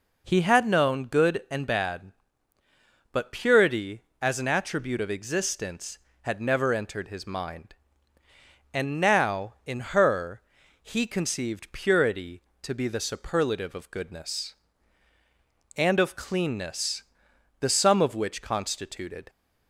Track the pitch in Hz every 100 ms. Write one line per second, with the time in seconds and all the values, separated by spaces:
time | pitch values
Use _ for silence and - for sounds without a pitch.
0 | _ _ - 185 175 240 233 180 143 135
1 | 131 147 165 170 - 139 127 110 92 85
2 | 92 _ _ _ _ _ _ _ _ _
3 | _ 127 - - 240 240 180 117 98 110
4 | _ _ 127 127 131 160 - 160 127 120
5 | 101 101 110 170 190 - 98 87 - -
6 | _ _ - 104 117 135 131 113 104 107
7 | 87 95 98 95 87 82 - - _ _
8 | _ _ _ _ _ _ _ 135 139 147
9 | 185 202 120 98 104 _ - 123 113 196
10 | 175 98 85 104 _ _ _ _ - 226
11 | 226 190 160 - 120 104 - - 196 185
12 | 127 95 87 87 _ _ - 123 123 110
13 | - 107 - 170 143 104 92 90 - 95
14 | 90 82 82 - - _ _ _ _ _
15 | _ _ _ _ _ _ _ - 165 190
16 | 180 - - 185 170 110 87 - - -
17 | _ _ _ _ _ _ 135 - 196 202
18 | 147 113 101 - - 110 98 - 95 -
19 | 90 90 95 _ _ _